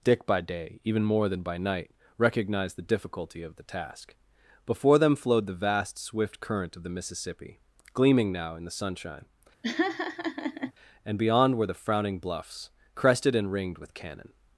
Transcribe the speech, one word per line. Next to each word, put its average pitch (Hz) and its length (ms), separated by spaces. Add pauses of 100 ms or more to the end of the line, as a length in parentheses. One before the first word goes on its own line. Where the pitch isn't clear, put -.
Dick 120 220
by 95 160
day 87 420
even 110 200
more 107 260
than 90 140
by 85 140
night 92 340 (260)
recognized 104 580
the 82 160
difficulty 87 520
of 80 120
the - 80
task. - 520 (500)
Before 139 320
them 151 180
flowed 117 320
the 95 60
vast 101 460
swift - 400
current 95 360
of 87 80
the 90 60
Mississippi, 87 720 (340)
gleaming 127 380
now 82 240
in 82 100
the 87 60
sunshine, 90 540 (1800)
and 107 120
beyond 120 380
were 110 100
the 92 80
frowning 104 460
bluffs, - 520 (240)
crested 127 400
and 101 160
ringed 92 260
with 78 160
cannon. - 400 (240)